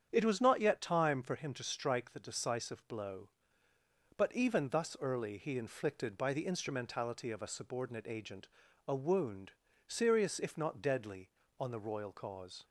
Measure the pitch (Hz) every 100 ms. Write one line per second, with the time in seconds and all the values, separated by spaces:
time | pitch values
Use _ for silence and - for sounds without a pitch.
0 | _ 226 220 190 254 - 214 - - 170
1 | 156 135 123 131 151 127 - - 147 123
2 | 123 - 104 - 135 117 - - _ 113
3 | 101 95 101 _ _ _ _ _ _ _
4 | _ - 208 - 247 214 139 156 165 -
5 | 139 127 110 101 151 127 110 - 156 -
6 | 120 101 131 139 180 180 - 135 117 -
7 | 120 117 123 107 104 - 117 127 127 117
8 | 113 110 104 95 - _ _ _ - 139
9 | 143 190 135 98 95 _ _ _ _ -
10 | 233 226 190 - - - 156 120 139 131
11 | 107 95 92 _ _ _ 131 117 107 107
12 | 101 - 110 95 92 - -